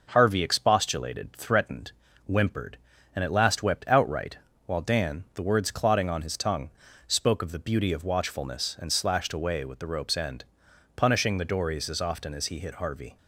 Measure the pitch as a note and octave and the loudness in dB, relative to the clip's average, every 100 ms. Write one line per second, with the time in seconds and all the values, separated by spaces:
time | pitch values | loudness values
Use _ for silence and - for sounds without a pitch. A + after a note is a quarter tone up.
0 | - B2 A#2+ F#2+ E2 - - G#2+ - D2 | 4 6 6 4 0 2 6 4 4 -4
1 | B1 A#1 - - - A2 - C2 - _ | -6 -8 -12 -14 2 2 2 -10 -12 _
2 | _ _ - G2+ G2+ - B1 - _ _ | _ _ -2 2 2 0 -12 -16 _ _
3 | _ - F2 G2 A2+ - G2+ - - C3+ | _ -4 0 4 4 4 0 -2 4 4
4 | F2 D2 - - _ _ - E2+ F2 A#2 | 4 -4 -6 -14 _ _ -4 -4 0 0
5 | E2+ D2 - - F2+ A2 G2 - A2+ G#2 | 0 -4 -10 -6 0 0 0 0 2 4
6 | F2+ E2 D#2 - G#2+ F2 C2+ _ - - | 2 -2 -4 -4 -2 -2 -6 _ -20 -20
7 | - - A#2+ A2 E2+ D#2+ A2 A2 G2+ D#2 | -4 0 2 0 -2 -8 -2 0 2 0
8 | F2 F2+ - - C2+ B1+ - - D#2+ - | 0 -2 -2 -6 -8 -6 -6 -6 -4 -2
9 | G2 F2+ - E2 E2+ E2 C2+ B1+ D#2 D#2+ | 0 0 -2 -4 -2 -2 -6 -10 -6 -6
10 | C#2 E2+ D#2 B1 - _ _ _ _ - | -4 -4 -4 -10 -18 _ _ _ _ 0
11 | B2 A#2+ A2+ F#2+ E2+ F#2+ E2 D#2 - D#2 | 2 4 2 0 0 0 0 -2 -4 -4
12 | F2 D#2+ D#2 D2 - D#2 E2 - E2+ C#2 | -4 -4 -8 -8 -6 -6 -10 -6 -6 -6
13 | - - | -12 -16